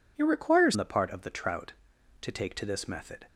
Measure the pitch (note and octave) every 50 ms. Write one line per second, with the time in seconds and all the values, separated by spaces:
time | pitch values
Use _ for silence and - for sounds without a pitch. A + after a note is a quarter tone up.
0 | _ _ _ - D4 D#4 D4+ - - - D#4+ F4+ F4+ D4+ F#3 G#2 F#2 - - G#2+
1 | F#2+ - - F#2 - F#2 - - - - F2 E2 - - - - _ _ _ _
2 | _ - - - - - - - G2+ F#2 - - A2+ G2+ G2 F#2 - - F#2+ D#2+
3 | - - - - - - _